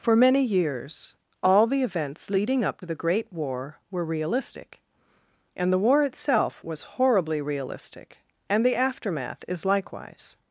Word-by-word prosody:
For 230 -1 +4
many 255 +3 +6
years 160 - -2 0.3
all 195 +4 +6
the 270 +2 +1
events 165 - -4
leading 220 +6 +1
up - - -3
the 165 -2 -5
great 180 +8 -1
war 140 -3 -5 0.2
were 175 -2 -2
realistic, 160 +10 -4 0.7
and 180 0 0
the 185 - +4
war 260 +9 +5
itself 275 -3 0
was 160 -2 -7
horribly 190 - +2
realistic, 140 -2 -7 0.3
and 210 +3 +3
the 250 - +4
aftermath 215 - -2
is 180 -1 -4
likewise. 195 0 -3
190 Hz, 145 wpm, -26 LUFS, 160-245 Hz, 0.7 s, many